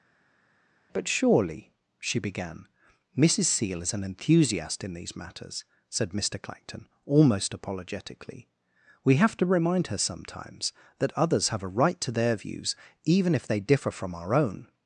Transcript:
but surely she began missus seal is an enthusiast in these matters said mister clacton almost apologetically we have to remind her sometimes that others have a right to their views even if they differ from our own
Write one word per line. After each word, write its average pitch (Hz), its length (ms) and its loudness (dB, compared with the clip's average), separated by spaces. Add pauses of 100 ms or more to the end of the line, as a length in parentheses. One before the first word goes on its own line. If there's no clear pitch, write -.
(920)
but 185 140 -4
surely 120 640 2 (260)
she - 200 -4
began 92 480 -8 (480)
missus 165 340 2
seal 92 340 -2
is 87 100 -4
an 101 120 -6
enthusiast 104 800 2
in 95 100 -8
these 90 240 -12
matters 90 480 -14 (240)
said 95 240 -4
mister 104 240 -4
clacton - 520 -14 (160)
almost 139 500 4
apologetically - 920 -12 (560)
we 135 120 6
have 214 220 4
to 180 80 2
remind 175 420 2
her 101 100 -6
sometimes - 720 -8 (260)
that - 160 -2
others 147 360 0
have 104 140 -4
a 92 100 -8
right 151 260 2
to - 120 -6
their 117 240 0
views - 400 -8 (300)
even 175 300 4
if - 120 -2
they 104 140 0
differ 120 300 2
from 92 240 -8
our 87 180 -4
own 120 360 0 (160)